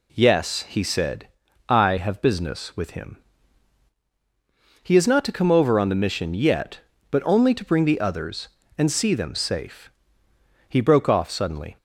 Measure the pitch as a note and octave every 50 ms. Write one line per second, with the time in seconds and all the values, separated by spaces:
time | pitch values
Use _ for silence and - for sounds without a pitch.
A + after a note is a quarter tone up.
0 | _ _ _ - A2+ A#2+ G#2 E2 - - - - - - - A2+ F#2 - - F#2
1 | E2+ C#2+ A#1+ A1 - _ _ _ _ _ _ _ _ - B2 A#2 G#2 F#2 F#2+ F#2
2 | F2+ G#2 F#2+ - - C#3 G#2 E2+ E2+ D2 B1 - - - _ - E2+ - - -
3 | - - - _ _ _ _ _ _ _ _ _ _ _ _ _ _ _ _ _
4 | _ _ _ _ _ _ _ _ _ _ _ _ _ _ _ _ _ - F3+ F#3
5 | E3+ A#3+ C4 C#4+ C#4 - - - F3+ F3 E3 E3+ D#3 B2 A2+ G#2 G2+ G2 F#2+ F#2+
6 | G2+ G2 - - F#2 E2 E2+ F#2+ C3+ D#3+ G#2+ D2+ - - - - _ _ _ _
7 | _ _ - C#3 - - F#3+ A3 B3 B3+ A#3+ - G3+ - E3 D#3+ D#3+ D3+ D3+ -
8 | G#2 G2 E2+ E2 D#2 E2+ - - - - _ _ _ _ _ - - D#3 - -
9 | - A3 F3 A2+ F2 C#2+ - - - - G2+ D#2+ B1 - - - - - _ _
10 | _ _ _ _ _ _ _ _ _ _ _ _ _ _ - C3 A2+ C#3 D3+ C#3
11 | - - A2+ F#2 E2 - - - G2 F2 D#2 D2 D2 D#2+ - _